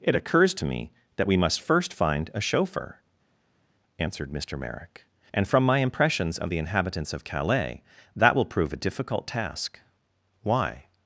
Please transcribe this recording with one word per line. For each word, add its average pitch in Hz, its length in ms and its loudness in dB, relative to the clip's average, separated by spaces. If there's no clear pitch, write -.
"It 135 140 2
occurs 175 400 4
to - 100 -4
me 62 260 -6
that 98 100 2
we 95 100 6
must 85 240 2
first 170 320 0
find 78 400 0
a 110 80 -2
chauffeur," - 600 -2
answered 78 360 -4
Mister 73 240 -6
Merrick, 62 500 -10
"and 101 140 2
from 131 180 4
my 131 140 4
impressions 131 580 2
of 85 140 -4
the 87 80 0
inhabitants 85 560 -2
of 73 120 -8
Calais, 73 580 -2
that 107 200 6
will 120 120 2
prove 76 260 0
a 71 100 -10
difficult - 440 -4
task." - 540 -6
"Why?" 98 460 -2